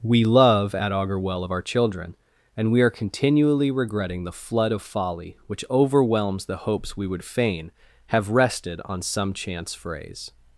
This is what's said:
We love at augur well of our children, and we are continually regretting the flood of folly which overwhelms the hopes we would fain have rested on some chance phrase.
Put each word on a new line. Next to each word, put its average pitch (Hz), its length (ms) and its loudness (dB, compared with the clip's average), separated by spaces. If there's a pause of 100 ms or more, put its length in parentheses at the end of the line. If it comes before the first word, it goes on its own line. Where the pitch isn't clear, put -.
We 117 200 4
love 110 500 6
at 98 180 -2
augur 98 280 -2
well 92 240 -2
of 92 100 -6
our 90 100 -2
children, 92 540 -2 (400)
and 110 160 0
we 120 100 6
are 123 80 6
continually 143 800 2
regretting 101 540 -2
the 87 80 -8
flood 110 400 -2
of 104 100 -2
folly 87 540 -6 (120)
which - 220 -8
overwhelms 120 760 2
the 95 120 -6
hopes - 380 -4
we 98 120 -4
would 90 180 -6
fain 90 460 -2 (360)
have 107 220 0
rested 113 560 0
on 92 160 -6
some 98 320 -4
chance 87 420 -8
phrase. - 560 -12 (260)